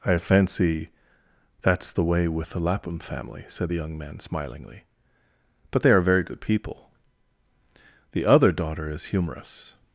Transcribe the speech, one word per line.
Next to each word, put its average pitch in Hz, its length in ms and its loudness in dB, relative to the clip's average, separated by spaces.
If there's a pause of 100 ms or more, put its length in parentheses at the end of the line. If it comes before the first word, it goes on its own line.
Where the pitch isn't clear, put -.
"I 90 140 4
fancy 87 720 2 (720)
that's - 300 0
the - 120 0
way 85 240 2
with 82 240 -4
the 90 80 -6
Lapham 85 380 -4
family," 58 500 -12
said - 220 -6
the 85 80 -4
young 80 240 -6
man, 76 220 -12
smilingly. 67 640 -8 (880)
"But 131 100 0
they 143 80 6
are 95 120 6
very 92 200 4
good - 180 -10
people. - 520 -4 (1200)
The 76 140 -2
other 127 260 6
daughter 78 380 -4
is 76 160 -8
humorous." - 680 -6 (180)